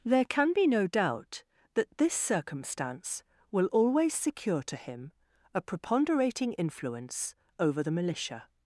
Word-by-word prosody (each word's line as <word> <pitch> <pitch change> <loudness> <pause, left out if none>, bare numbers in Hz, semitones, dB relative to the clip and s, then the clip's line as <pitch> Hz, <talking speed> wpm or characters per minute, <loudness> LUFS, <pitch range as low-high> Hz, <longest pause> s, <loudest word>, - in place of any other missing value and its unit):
There 260 +1 +5
can 290 +5 +3
be 400 0 +5
no 220 - +4
doubt 215 - -1 0.3
that 450 - 0
this 315 +3 +4
circumstance 140 - -2 0.3
will 190 -2 +3
always 285 +10 +4
secure 205 - -1
to - - -7
him 125 +5 -13 0.4
a 185 - 0
preponderating 255 - +1
influence 125 - -5 0.2
over 150 -3 +2
the 155 - -3
militia. 165 -8 -3
200 Hz, 130 wpm, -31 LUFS, -, 0.4 s, There